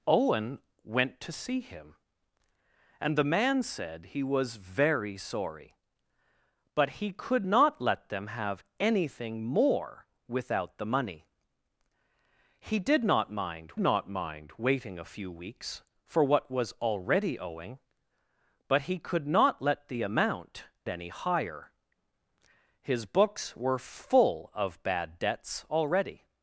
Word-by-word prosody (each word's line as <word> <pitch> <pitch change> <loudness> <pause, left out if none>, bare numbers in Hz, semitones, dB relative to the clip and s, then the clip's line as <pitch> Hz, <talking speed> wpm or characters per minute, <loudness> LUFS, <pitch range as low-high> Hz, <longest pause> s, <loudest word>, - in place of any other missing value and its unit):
Owen 135 - +4 0.2
went 125 +4 +1
to - - -8
see 255 +11 -3
him, 75 - -15 1.0
and 150 0 0
the 150 - +6
man 245 - +4
said 80 - -7
he 140 +6 -3
was 135 -3 0
very 105 +2 +1
sorry, 95 - -7 1.0
but 140 0 +2
he 210 -1 -2
could 245 +4 -1
not 285 +10 +5
let - - 0
them 100 0 -5
have 105 -5 -4
anything 140 - 0
more 120 - +1 0.2
without 125 +1 -2
the 105 - -5
money; 110 - -2 1.3
he 215 -1 -1
did 285 +5 +4
not 210 - +3
mind 85 -6 -6
not - - +3
mind 80 -5 -7
waiting 120 -6 0
a 85 - -12
few 95 -3 -8
weeks 85 +1 -9 0.2
for 160 -3 +4
what 145 0 +3
was 125 -3 -1
already 115 - +1
owing, 85 +11 -9 0.9
but 135 +1 +4
he 185 +4 -3
could 165 -3 -2
not 220 - +5
let 145 +1 0
the 120 -2 -4
amount 100 -2 0 0.2
any 85 0 -5
higher; 170 - -2 1.1
his 120 -4 -1
books 205 - +2
were 130 +1 0
full - - +3
of 90 -4 -3
bad 85 -2 -2
debts - - -2
already. 160 +5 +1
130 Hz, 130 wpm, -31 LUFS, -, 1.3 s, the